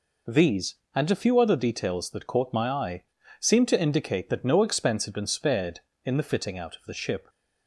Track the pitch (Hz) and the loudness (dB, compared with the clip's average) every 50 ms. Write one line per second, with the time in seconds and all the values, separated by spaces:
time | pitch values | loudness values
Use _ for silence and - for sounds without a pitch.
0 | _ _ _ _ _ - 113 143 175 151 104 95 90 - - _ _ _ _ 139 | _ _ _ _ _ 0 4 4 4 4 2 0 -4 -6 -10 _ _ _ _ -2
1 | 147 160 208 - - 240 247 240 240 214 160 131 127 120 113 - - 95 90 87 | 0 0 -2 0 2 4 6 6 6 6 4 2 2 -2 0 0 -2 -2 -2 -2
2 | 85 - - 101 - - - 123 131 - - 110 113 123 135 143 123 98 90 90 | -6 -6 -10 -10 -10 0 0 0 0 2 0 -2 0 0 -2 -4 -4 -4 -6 -8
3 | _ _ _ _ _ - - _ - - 214 240 254 - 262 196 170 147 143 156 | _ _ _ _ _ -20 -16 _ 2 4 4 4 6 4 2 2 2 2 0 0
4 | - - 107 92 - _ 127 95 - 123 143 190 226 220 - - - 127 110 107 | -2 -2 -4 -4 -2 _ -4 -2 0 2 2 4 2 2 -2 -2 -2 -2 -2 -2
5 | - - 95 104 104 98 - - - 156 127 101 92 87 85 - _ _ _ _ | -4 -6 -8 -8 -6 -6 -6 -4 -2 -2 0 0 -2 -4 -8 -12 _ _ _ _
6 | _ 131 127 143 147 - - 113 - 104 92 92 85 80 - _ _ - - - | _ -2 -2 -2 -2 -2 -4 -4 -4 -6 -8 -8 -10 -12 -14 _ _ -12 -10 -8
7 | - - 110 95 _ _ _ _ _ _ _ _ _ | -6 -6 -6 -6 _ _ _ _ _ _ _ _ _